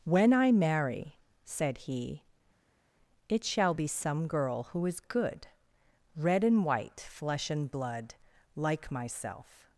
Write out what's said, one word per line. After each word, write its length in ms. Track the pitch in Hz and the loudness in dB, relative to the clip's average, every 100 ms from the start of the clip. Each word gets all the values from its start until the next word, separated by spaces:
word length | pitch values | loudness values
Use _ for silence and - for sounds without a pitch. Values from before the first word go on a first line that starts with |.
"When 300 | - 180 220 | 4 6 6
I 180 | 254 262 | 6 6
marry," 680 | 226 160 156 139 104 147 - _ _ | 6 4 2 0 -4 -10 -16 _ _
said 400 | - - 151 123 | -14 -4 -2 -4
he, 380 | - 127 123 143 _ _ _ _ _ _ _ _ _ _ - | -6 -6 -6 -10 _ _ _ _ _ _ _ _ _ _ -2
"it 160 | 226 | -2
shall 300 | - - 185 | 0 2 2
be 160 | 160 151 | 2 -2
some 400 | - 156 147 160 | -2 -2 -2 0
girl 380 | 156 131 120 120 | 0 0 -2 -4
who 120 | 175 180 | -2 -2
is 140 | 175 | -4
good 480 | _ 240 196 - - _ _ _ _ _ _ 160 | _ -2 -2 -6 -18 _ _ _ _ _ _ -2
red 260 | 165 190 | 2 4
and 220 | 226 226 165 | 4 4 4
white 340 | 120 - - | 0 -2 -14
flesh 500 | - - 151 143 - | -18 -8 -4 -4 -2
and 220 | 151 139 | -2 -2
blood 440 | 139 123 117 113 - - _ _ | -4 -4 -6 -10 -18 -20 _ _
like 380 | - 156 156 - | -4 -2 -2 -4
myself." 760 | 131 120 - 104 95 - - _ | -6 -6 -8 -10 -12 -18 -20 _